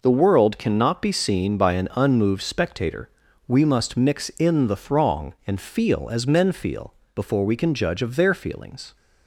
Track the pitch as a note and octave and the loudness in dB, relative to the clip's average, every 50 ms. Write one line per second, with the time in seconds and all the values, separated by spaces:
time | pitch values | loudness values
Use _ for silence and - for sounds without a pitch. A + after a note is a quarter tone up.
0 | - B2+ B2 C3 E3+ G3+ F#3+ C3 G#2 G#2+ G#2 - - A2+ G#2 G#2+ A#2 C#3+ F3 - | 4 4 4 6 4 6 6 6 4 4 2 0 -2 0 0 2 2 0 0 0
1 | - G#3 F#3 - - - G2+ F#2 F#2 G2 G#2 G2 F#2+ F2+ F2+ F#2 F#2 - - B2 | -2 -4 -2 -2 -2 0 0 0 0 0 2 2 2 2 2 0 -2 -2 0 0
2 | C3+ C#3 C3 A#2 G#2 G2 G2 F#2+ - - - - F3 - - - F#2+ D#2+ - G#1+ | 2 2 4 4 2 2 0 -2 -6 -8 -4 -4 -4 -4 -4 -6 -6 -6 -6 -8
3 | - _ _ _ _ _ _ _ _ - A#2+ C3+ D#3 D#3 C3+ A#2+ A2 - - A#2+ | -16 _ _ _ _ _ _ _ _ 0 2 2 4 4 2 0 -2 -2 0 0
4 | B2+ C#3 C#3 - - - - - D#3+ E3+ E3 D3+ C3 G#2+ G2+ - - - C#3+ D3 | 0 0 0 -2 -8 -12 -4 -2 0 0 2 2 0 0 -2 -4 -4 -2 0 0
5 | D#3 A#2 D2+ D2+ D2+ C2 - _ _ - G2+ F#2+ - - - A3+ A3+ G#3 B2 - | 2 0 -2 -4 -8 -12 -14 _ _ -6 -6 -6 -8 -6 -4 -2 0 0 -2 -2
6 | C#2 A#1 A#2 A#2 A#2+ C3+ D3 E3+ F#3 F#3+ E3+ - - E2+ B1 G#1+ - - _ _ | -4 -6 -6 -4 0 2 2 2 2 2 -2 -2 -6 -8 -6 -8 -12 -16 _ _
7 | _ _ _ - G2+ - A2+ G2+ G2 G#2 A#2 A#2 E3 E3 D3 - G2 E2 F2 G#2 | _ _ _ -8 -4 -2 -2 0 0 0 0 0 0 -2 0 0 -2 -2 -2 -2
8 | B2+ A#2 B2 D3 F3 G3 F3 - - - - - - - - C3+ - - _ _ | -4 -4 0 0 0 0 0 -2 -6 -10 -10 -10 -14 -16 -16 -18 -20 -20 _ _
9 | _ _ _ _ _ | _ _ _ _ _